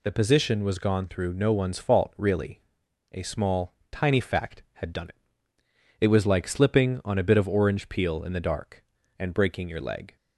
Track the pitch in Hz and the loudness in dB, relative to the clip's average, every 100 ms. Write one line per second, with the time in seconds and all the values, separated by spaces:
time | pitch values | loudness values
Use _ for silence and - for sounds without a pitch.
0 | 104 107 104 151 - 107 101 92 101 95 | -2 0 4 2 2 -2 -2 -2 -2 -2
1 | 92 - 90 90 107 104 92 92 - 110 | -4 -6 -6 -2 0 0 -2 -4 2 2
2 | - - 101 90 - - _ _ _ _ | 2 -2 0 0 -4 -14 _ _ _ _
3 | _ 92 90 - 98 92 90 _ _ - | _ -12 -8 -2 -2 -2 -4 _ _ -2
4 | 147 131 - 87 - - _ _ 85 85 | 2 2 0 -4 -4 -14 _ _ -10 -8
5 | 85 - _ _ _ _ _ _ _ _ | -12 -18 _ _ _ _ _ _ _ _
6 | 107 107 101 92 - - 139 139 127 127 | 4 4 4 0 0 2 4 4 2 -2
7 | 101 98 92 107 95 104 101 101 - - | -4 -2 4 2 4 2 2 0 -4 -2
8 | 90 80 90 90 85 78 - - _ _ | -2 -2 -4 -4 -2 -4 -8 -20 _ _
9 | _ _ 92 87 98 - 87 80 64 50 | _ _ -4 0 0 0 -8 -6 -6 -8
10 | - _ _ | -12 _ _